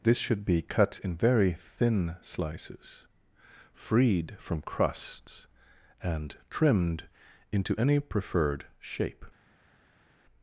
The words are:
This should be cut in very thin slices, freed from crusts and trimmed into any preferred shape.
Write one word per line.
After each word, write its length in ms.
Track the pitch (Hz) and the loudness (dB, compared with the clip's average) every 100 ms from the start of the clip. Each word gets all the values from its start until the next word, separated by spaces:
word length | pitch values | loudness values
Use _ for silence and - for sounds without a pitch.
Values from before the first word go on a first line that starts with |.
This 140 | 113 120 | 4 2
should 260 | - 107 | 2 -2
be 200 | 104 85 | 2 0
cut 360 | - - 101 - | 2 2 2 2
in 160 | 95 82 | -6 0
very 360 | 117 123 95 | 2 4 2
thin 640 | 82 - - 120 107 85 85 | 0 -12 0 2 2 0 -6
slices, 840 | - - 78 80 - - - - _ _ _ _ - - - | -10 -6 -6 -6 -12 -14 -16 -18 _ _ _ _ -20 -20 -20
freed 680 | - - 110 127 90 80 104 | -20 0 4 4 2 -2 -12
from 220 | - 80 | -6 -6
crusts 880 | - - 82 - - - - - - _ _ - _ _ | -6 -2 -2 -2 -12 -14 -16 -18 -20 _ _ -20 _ _
and 340 | 92 80 76 - _ | -4 -4 -6 -12 _
trimmed 560 | - 156 107 85 82 - _ - - _ | 0 4 4 2 -2 -8 _ -20 -20 _
into 240 | 101 95 | -4 0
any 260 | 104 131 143 | 0 2 2
preferred 680 | - - - 90 76 71 - _ | 0 -4 0 0 0 -2 -10 _
shape. 440 | - - 82 - - _ _ _ _ _ _ _ _ _ _ _ | -14 -4 -6 -6 -20 _ _ _ _ _ _ _ _ _ _ _